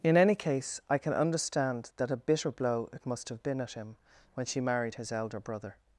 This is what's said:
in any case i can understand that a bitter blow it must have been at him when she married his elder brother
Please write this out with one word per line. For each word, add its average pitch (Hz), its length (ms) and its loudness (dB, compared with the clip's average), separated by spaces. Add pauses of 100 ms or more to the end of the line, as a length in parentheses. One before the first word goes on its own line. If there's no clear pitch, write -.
in 165 140 6
any 190 160 8
case 139 560 -2
i 143 80 4
can - 160 -2
understand 135 840 0
that 127 120 0
a 131 80 0
bitter 151 340 2
blow 117 400 0
it - 140 -16
must 123 240 -6
have 113 140 -10
been 135 180 -2
at 120 120 -8
him 110 240 -12 (360)
when 127 140 -4
she - 120 -2
married 123 360 0
his 113 180 -8
elder 110 280 -4
brother 104 360 -8 (240)